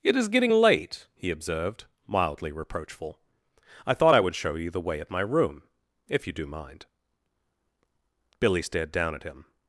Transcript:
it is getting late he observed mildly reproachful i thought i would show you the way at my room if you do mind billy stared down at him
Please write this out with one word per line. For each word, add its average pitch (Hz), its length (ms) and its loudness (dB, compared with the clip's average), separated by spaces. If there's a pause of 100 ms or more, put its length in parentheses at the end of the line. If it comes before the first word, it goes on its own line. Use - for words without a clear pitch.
it 254 120 2
is 247 120 2
getting 240 260 2
late 220 640 2
he 90 160 -6
observed 82 540 -4 (220)
mildly 80 440 -2
reproachful 78 680 -10 (640)
i 127 100 0
thought 160 220 6
i 120 80 8
would 90 140 2
show 78 200 -4
you 82 160 -6
the 90 100 -4
way 82 200 -4
at 80 100 -12
my 92 100 -2
room 101 420 0 (460)
if - 180 -4
you 85 60 -6
do 78 140 -6
mind 71 400 -14 (1500)
billy 90 220 2
stared 80 280 -6
down 82 240 -2
at - 80 -14
him 73 220 -14 (240)